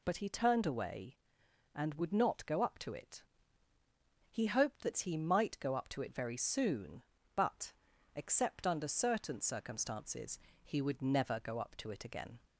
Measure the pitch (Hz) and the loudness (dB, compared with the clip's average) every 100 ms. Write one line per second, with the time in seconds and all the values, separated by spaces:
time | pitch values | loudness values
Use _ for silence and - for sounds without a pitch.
0 | - 170 202 - 240 233 185 117 90 104 | -2 -2 -4 2 4 4 2 0 -2 -4
1 | 101 - _ _ _ _ _ - 156 147 | -10 -14 _ _ _ _ _ -2 -2 0
2 | 165 208 233 - - 156 240 - - 76 | 0 4 4 2 -2 0 0 -2 -8 -8
3 | - - _ _ _ _ _ _ _ _ | -10 -20 _ _ _ _ _ _ _ _
4 | _ _ _ - 220 240 285 _ 160 - | _ _ _ -2 2 4 4 _ -4 -2
5 | 185 160 156 190 226 - 139 131 - - | -2 -2 2 4 2 -2 -2 -2 -4 -6
6 | 113 113 120 123 - - 247 123 80 92 | -6 -4 -4 -2 -2 2 2 0 -4 -12
7 | - _ _ - 180 - - - _ _ | -18 _ _ 2 2 0 -12 -12 _ _
8 | _ - - - 247 - 185 160 147 - | _ -10 -2 2 2 0 0 0 0 0
9 | 240 226 - 117 - 113 - 110 - 107 | 2 2 -2 -4 -2 -4 -6 -4 -4 -4
10 | - 120 110 - - - - 147 139 139 | -6 -8 -8 -10 -14 -20 -4 0 0 2
11 | 135 139 123 113 - 113 - - 110 101 | 4 4 4 -2 -2 -4 -4 -8 -8 -8
12 | 120 - - 120 _ | -8 -8 -8 -14 _